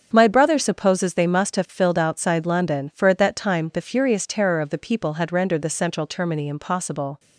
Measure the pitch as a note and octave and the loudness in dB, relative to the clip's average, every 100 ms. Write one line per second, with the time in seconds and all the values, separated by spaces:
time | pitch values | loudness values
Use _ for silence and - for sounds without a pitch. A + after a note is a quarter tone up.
0 | _ A3+ A3+ B3+ D4+ D4 - F#3 G3 F#3+ | _ 4 6 6 4 2 0 0 2 2
1 | F#3 - F3 F3+ G3+ - F3 - F3+ E3+ | 0 0 2 2 0 -4 -6 0 0 2
2 | D#3+ - F#3+ E3 E3 F3 F3 C#3+ C#3 - | 0 -2 -2 -2 0 -2 0 -4 -6 2
3 | F#3+ F#3 G3+ - G#3 F3 D#3+ F3 - B3 | 2 4 2 0 -2 -2 -2 -6 -4 0
4 | C4+ G3+ - - G3 E3 D3 D#3 - A3+ | 0 0 -2 -2 0 0 -2 -6 -4 -4
5 | D#3 D3+ E3 F3+ F#3 E3 D#3 - - - | -2 -4 -2 -2 0 0 -2 -2 -4 -4
6 | D3+ - F3 D3+ D3 D3 - F3+ - D3 | -6 -4 -4 -2 -4 -8 -4 -6 -4 -6
7 | C#3 C#3+ _ | -6 -8 _